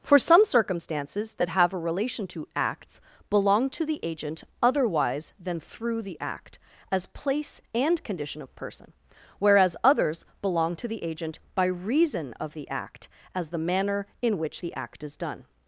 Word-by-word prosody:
For 285 - +8
some 340 - +9
circumstances 195 - 0
that 175 - 0
have 175 +1 +4
a 185 - -3
relation 195 +6 -2
to 165 -3 -8
acts, - - -2 0.3
belong 205 +5 +4
to 320 +4 -2
the 310 -1 -2
agent 160 -1 -5 0.2
otherwise 225 - +2
than 175 -2 -4
through 225 +8 -4
the 195 -6 -9
act; - - -7 0.3
as 190 -1 +1
place 290 +1 -2
and 315 +8 +2
condition 155 -7 -5
of 130 - -14
person; - - -8 0.4
whereas 195 -4 +6
others 225 - +4 0.2
belong 175 -3 +1
to 240 - -4
the 225 -4 -6
agent 160 -1 -5 0.2
by 185 - +3
reason 185 - +1
of 150 - -7
the 150 -3 -9
act, - - -7 0.3
as 175 -4 -3
the 170 - -3
manner 195 +4 0 0.2
in 220 -6 +2
which 160 +2 -4
the 170 - -5
act - - -8
is 150 -1 -7
done. - - -6
185 Hz, 170 wpm, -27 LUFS, 165-230 Hz, 0.4 s, some